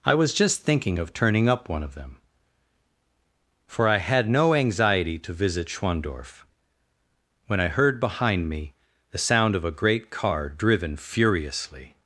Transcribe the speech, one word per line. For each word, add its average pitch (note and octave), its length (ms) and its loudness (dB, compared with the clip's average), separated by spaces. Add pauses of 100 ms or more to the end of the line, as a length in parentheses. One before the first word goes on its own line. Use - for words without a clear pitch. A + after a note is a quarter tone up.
I C3+ 120 4
was D#3 180 2
just - 300 0
thinking C3 340 0
of E2+ 160 -6
turning A2 340 2
up B2 220 0
one D#2 140 -4
of C#2+ 100 -10
them, C2+ 240 -16 (1500)
for A2+ 200 0
I G#2+ 100 4
had A2+ 300 0
no D#3 280 4
anxiety G2+ 640 2
to - 120 -12
visit F2 360 -2
Schwandorf, D#2 800 -6 (1000)
when G2+ 140 -2
I F2+ 80 2
heard C3+ 320 0
behind G#2 500 -2
me D2+ 240 -8 (380)
the G2 80 -8
sound A2 360 2
of F2 80 -4
a E2+ 80 -4
great G#2+ 380 -2
car D2+ 400 -4
driven E2+ 480 0
furiously. D#2 960 -4 (100)